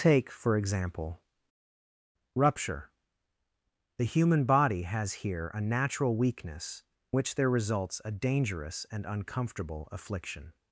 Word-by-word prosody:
Take, 150 -7 +6
for 115 -3 +1
example, 90 -5 -3 1.1
rupture. 140 +2 +2 1.1
The 120 -2 +1
human 160 0 +5
body 135 -8 +5
has 100 +2 -3
here 85 -5 -4
a 110 - -4
natural 125 +2 +1
weakness, 110 -10 -2 0.3
which 135 +1 +1
there 135 -2 +3
results 110 -6 0
a 110 - -6
dangerous 100 - -1
and 105 -2 -7
uncomfortable 100 - -5
affliction. - - -8
110 Hz, 110 wpm, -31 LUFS, 95-130 Hz, 1.1 s, Take